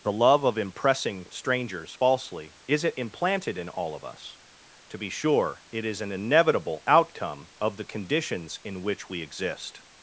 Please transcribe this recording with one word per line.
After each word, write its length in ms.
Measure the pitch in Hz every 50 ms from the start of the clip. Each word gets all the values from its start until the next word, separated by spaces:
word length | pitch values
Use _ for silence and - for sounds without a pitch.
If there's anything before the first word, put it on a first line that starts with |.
| -
The 80 | 107
love 320 | 101 107 117 127 143 147 139
of 140 | 127 110
impressing 680 | 113 101 95 - - - 135 131 - - 120 101 92 90 -
strangers 640 | - - - 135 127 127 123 110 95 85 80 -
falsely, 640 | - - 131 127 131 123 - - - 82 78 78 - - -
is 180 | - 143 151 160
it 140 | 165 -
implanted 640 | - 123 110 - - 175 185 196 190 185 127 98 90
in 100 | 87 87
all 260 | - 92 87 80 78
of 80 | 73
us? 360 | - 64 - - - - - - - - - - - - - - - -
To 80 | -
be 140 | 98 107 95
sure, 540 | - - - 156 147 120 92 78 69 - - -
it 140 | - 113 110
is 160 | 113 107 95
an 100 | 107 101
inevitable 720 | 98 95 101 117 139 160 170 160 131 101 78 85 80 76 -
outcome 640 | - 143 170 165 - - - 101 82 73 71 71 - - -
of 160 | 107 110 101
the 80 | 98 107
conditions 760 | - - 110 98 90 143 160 156 - 117 90 82 78 - - -
in 160 | 104 95 92
which 300 | 90 104 101 - - -
we 100 | 98 85
exist. 600 | 82 76 - - 95 87 - - - - - - - - - -